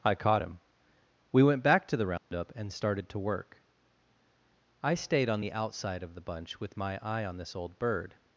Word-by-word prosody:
I - - +5
caught 105 0 +4
him. 90 -2 -8 0.7
We 130 +1 +9
went 140 -2 +6
back 185 +6 +7
to - - +1
the 110 - 0
roundup 85 -1 -5
and 105 -3 -7
started 100 0 -2
to - - -6
work. 100 -1 -4 1.2
I - - +3
stayed 150 -6 +2
on 105 -1 +1
the 105 -1 -4
outside 105 -4 -4
of 85 -1 -12
the 90 - -14
bunch 85 -1 -9
with 105 0 -9
my 95 -1 -4
eye 110 0 -3
on 90 -1 -7
this 90 0 -10
old 85 0 -9
bird. 120 -1 -1
100 Hz, 200 wpm, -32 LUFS, 90-110 Hz, 1.2 s, We